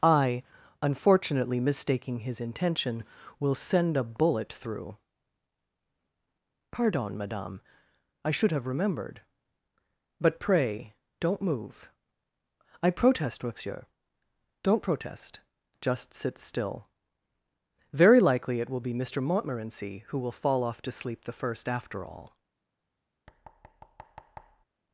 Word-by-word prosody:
I, 140 -6 +6 0.4
unfortunately 140 -4 +3
mistaking 130 -2 -1
his 120 0 -6
intention, 120 -2 -1 0.4
will 140 -1 +1
send 170 +1 +2
a 135 - +3
bullet 115 +9 +1
through - - -9 1.7
Pardon, 145 - 0
Madame, 100 -2 -7 0.6
I 155 - 0
should 210 +7 +3
have 140 -5 -2
remembered 185 +10 -2 1.0
but - - +3
pray 125 - +1 0.3
don't 180 +4 0
move." 140 - -4 0.9
"I 175 - +6
protest, 175 - +2
Monsieur" 120 -4 -7 0.8
"Don't - - +4
protest; - - -5 0.4
just - - -2
sit - - -5
still. - - -5 1.0
Very 190 - +10
likely 125 - +3
it 120 - -4
will 130 -1 -4
be 125 0 -4
Mister 125 +3 -3
Montmorency 115 - -3
who 140 - -3
will 125 -1 -3
fall 130 0 +1
off 120 -1 -5
to 130 - -5
sleep 120 -1 -7
the 120 - -7
first 120 -2 -5
after 125 -1 -4
all." - - -17
130 Hz, 110 wpm, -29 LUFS, 120-160 Hz, 1.7 s, Very